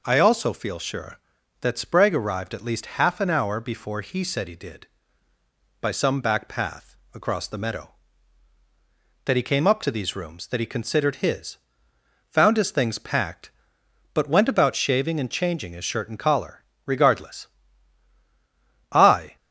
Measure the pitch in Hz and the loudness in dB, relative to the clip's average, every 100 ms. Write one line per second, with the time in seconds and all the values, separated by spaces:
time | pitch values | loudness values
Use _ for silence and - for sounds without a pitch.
0 | - 131 196 240 123 - 104 87 - 95 | 2 4 4 4 -2 -4 -6 -6 -8 -8
1 | 80 - _ _ _ _ 123 - - 170 | -10 -18 _ _ _ _ -4 -4 0 4
2 | 208 160 104 92 92 104 113 113 - - | 4 4 -2 -4 -6 -8 -4 -6 -6 2
3 | 160 - 185 156 104 107 113 113 - 104 | 2 2 -2 0 0 -4 -4 -8 -6 -6
4 | - 185 180 - 87 85 92 73 - _ | -6 -6 -4 -4 -6 -10 -14 -16 -20 _
5 | _ _ _ _ _ _ _ _ 110 101 | _ _ _ _ _ _ _ _ -4 0
6 | 139 139 120 107 - - 92 76 _ _ | 0 2 2 0 -2 -6 -6 -8 _ _
7 | _ - - 92 - 98 113 98 - _ | _ -8 -4 -4 -4 -6 -6 -6 -12 _
8 | _ _ _ _ _ _ _ _ _ _ | _ _ _ _ _ _ _ _ _ _
9 | _ _ - 127 120 139 170 214 - 113 | _ _ 0 0 2 2 2 2 0 -4
10 | 95 98 80 85 - 113 113 117 - 151 | -6 -8 -12 -14 -8 -4 -4 -6 -2 0
11 | 143 - 180 101 - - _ _ _ _ | 0 0 -2 -2 -10 -18 _ _ _ _
12 | _ _ _ - 180 220 190 - 120 104 | _ _ _ 4 4 4 0 0 0 -2
13 | - 139 87 - - _ _ _ _ _ | -2 -2 -2 -8 -20 _ _ _ _ _
14 | _ - 139 165 226 196 143 - - 131 | _ -4 2 4 4 2 2 0 0 0
15 | 135 160 127 - 180 170 92 85 - 113 | 0 -2 -4 -2 -2 -2 -6 -8 -6 -6
16 | 101 110 151 139 78 - _ _ - 131 | -6 -2 0 0 -2 -16 _ _ -6 4
17 | 143 104 - - - _ _ _ _ _ | 4 4 -4 -18 -20 _ _ _ _ _
18 | _ _ _ _ _ _ _ _ _ 147 | _ _ _ _ _ _ _ _ _ 6
19 | 190 95 80 - _ | 8 6 -2 -20 _